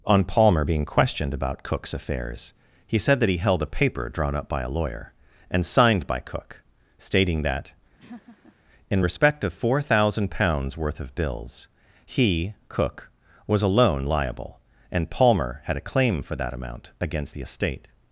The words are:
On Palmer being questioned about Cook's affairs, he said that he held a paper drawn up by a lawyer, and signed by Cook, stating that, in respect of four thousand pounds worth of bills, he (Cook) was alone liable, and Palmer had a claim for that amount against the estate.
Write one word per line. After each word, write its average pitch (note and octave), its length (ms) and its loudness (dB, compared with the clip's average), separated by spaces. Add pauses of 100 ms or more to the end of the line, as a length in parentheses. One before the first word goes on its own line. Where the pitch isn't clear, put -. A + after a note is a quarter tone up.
On G2 200 4
Palmer F2+ 420 4
being D2+ 220 0
questioned D2+ 500 0
about C2+ 300 -6
Cook's - 280 -4
affairs, B1 600 -8 (340)
he A2 120 -2
said C#3 200 2
that A#2 100 2
he F2+ 100 2
held F#2 220 2
a - 60 0
paper A#1+ 420 -2
drawn C#2+ 260 -2
up C#2+ 140 -6
by C#2+ 120 -2
a B1+ 80 -6
lawyer, C2 440 -4 (380)
and F2+ 160 2
signed A2+ 400 4
by B1+ 140 -4
Cook, - 420 -12 (340)
stating F2+ 460 0
that, C#2 300 -4 (1160)
in - 120 2
respect D3+ 440 2
of C#3 100 -4
four B2+ 260 0
thousand G#2+ 520 2
pounds C#2+ 440 0
worth D2+ 240 -4
of C#2 140 -10
bills, A#1 540 -6 (360)
he F2+ 500 0 (140)
(Cook) - 440 -4 (340)
was G#2 160 2
alone F#2+ 440 2
liable, C2+ 540 -4 (300)
and E2+ 200 -2
Palmer F2+ 560 2
had D2 120 -2
a - 80 -10
claim A#2 380 0
for - 100 -8
that B1+ 200 -4
amount B1 460 -12
against D#2 360 -4
the - 80 -8
estate. - 480 -4 (220)